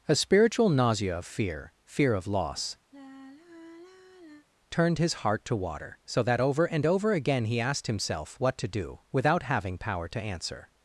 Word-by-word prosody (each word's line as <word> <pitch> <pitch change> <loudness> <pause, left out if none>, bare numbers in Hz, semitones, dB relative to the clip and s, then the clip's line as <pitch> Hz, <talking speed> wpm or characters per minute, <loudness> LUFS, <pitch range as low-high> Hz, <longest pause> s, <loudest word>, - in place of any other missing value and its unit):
A 155 - +6
spiritual 215 - +6
nausea 110 - +2
of 85 - -12
fear, - - -5
fear 135 -7 +2
of 95 - -5
loss, 100 -2 -3 1.9
turned 170 -2 +2
his 165 -6 0
heart 105 +1 0
to 120 - -1
water, 85 -7 -8
so - - 0
that 120 -1 +2
over 140 +6 +3
and 160 -3 -1
over 195 +6 +3
again 140 - +1
he 120 +1 -1
asked 140 +5 -1
himself 110 -6 -4
what - - 0
to - - -3
do, - - -7
without 150 +6 +3
having 90 -3 -2
power 90 -4 -5
to 115 - -6
answer. 100 -7 -8
125 Hz, 165 wpm, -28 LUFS, 105-160 Hz, 1.9 s, A